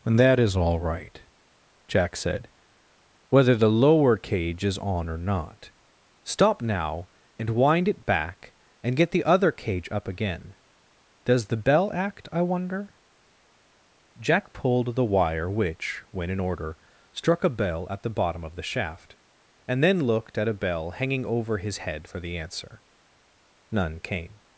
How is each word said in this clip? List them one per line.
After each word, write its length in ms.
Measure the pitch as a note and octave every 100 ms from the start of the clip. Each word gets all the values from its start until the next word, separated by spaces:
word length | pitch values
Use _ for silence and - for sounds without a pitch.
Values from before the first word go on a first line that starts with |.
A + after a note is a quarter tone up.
and 140 | A#2+ A2+
"That 200 | B2+ B2+
is 180 | A2+ F#2
all 220 | E2+ E2
right," 420 | E2+ D#2+ D2+ - - _ _ _ _ _ -
Jack 280 | G2 F2+
said, 340 | - E2+ F2 - _ _ _ _ _ _ _ _
"whether 260 | C3+ B2+
the 140 | A#2 A2
lower 480 | A2 C#3 D#3+ C3+ G#2+
cage 460 | - G2 E2+ E2+
is 140 | G2+ F#2+
on 300 | G2 F2 E2
or 100 | E2
not. 540 | F2+ F#2+ D2+ - - _ _ _ _ _
Stop 380 | - - G3+ G3+
now, 480 | A2+ F#2+ D#2 D#2+ F#2 _ _ -
and 140 | A#2
wind 360 | A2+ C#3 E3 F#3
it 180 | -
back, 500 | - F2+ D#2+ - - _ _ _
and 120 | A#2+
get 160 | B2+ E3+
the 120 | F3+
other 280 | - F#3 F#3
cage 360 | - - F#2 -
up 160 | G#2 -
again. 480 | F#2 G#2+ E2+ F#2+ - _ _ _ _ _ _
Does 220 | - B2 G#2+
the 100 | A2+
bell 340 | A#2 D3+ G3
act, 340 | F3 G3 - -
I 100 | E3
wonder?" 540 | F3 F3+ F3+ F#3 G3+ _ _ _ _ _ _ _ _ _ _ _ _ -
Jack 340 | A#2 F3 -
pulled 420 | - B2+ B2 A#2+
the 100 | A#2+
wire 440 | A#2+ G2 E2+ E2 F2
which, 540 | G#2+ F2+ E2 - - -
when 180 | F#2+ F2
in 100 | F#2+
order, 380 | F#2 E2+ D#2+ D#2+ _ _ _
struck 320 | - - E3+
a 60 | F3
bell 380 | A#2 G2 E2 -
at 140 | G2
the 60 | A#2
bottom 340 | A2 F2 E2+
of 120 | D#2+
the 80 | F2+
shaft, 520 | - B2+ F2 - - - _ _ _ _ -
and 160 | B2+
then 200 | E3 F#3+
looked 340 | B2+ A2 - -
at 100 | G#2+
a 60 |
bell 380 | G2+ F#2+ E2+ E2
hanging 340 | F2+ C3 C3+
over 320 | A#2 A#2 A2 G#2
his 200 | G#2 F#2+
head 300 | - D#2
for 160 | D#2+ F2+
the 180 | E2+ F2
answer. 440 | D#2 - - - _ _ _ _ _ _ _ _ _
None 300 | G#2+ E2 E2
came. 400 | - F#2+ D#2+ - _